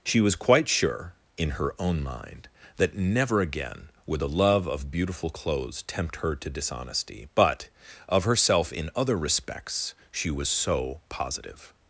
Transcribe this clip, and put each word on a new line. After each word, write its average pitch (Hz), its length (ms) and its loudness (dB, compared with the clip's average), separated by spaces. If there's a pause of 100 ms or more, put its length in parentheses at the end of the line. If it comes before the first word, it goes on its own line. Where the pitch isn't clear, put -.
She - 180 4
was 101 140 6
quite 143 320 6
sure, 78 480 0 (220)
in 78 140 0
her 69 280 -2
own 87 240 2
mind, - 460 -10 (280)
that - 180 2
never 107 460 2
again 69 480 -6 (160)
would 76 160 0
the 73 80 0
love 95 400 4
of 69 240 -4
beautiful 85 400 -2
clothes 67 520 -4
tempt - 340 -6
her 78 200 -2
to - 140 -8
dishonesty, - 840 -6
but 90 360 2 (380)
of 92 160 2
herself, 101 480 2
in 80 240 -6
other 120 220 0
respects, - 760 -4 (180)
she - 180 -4
was 71 180 -2
so 67 640 -2
positive. - 640 -8 (160)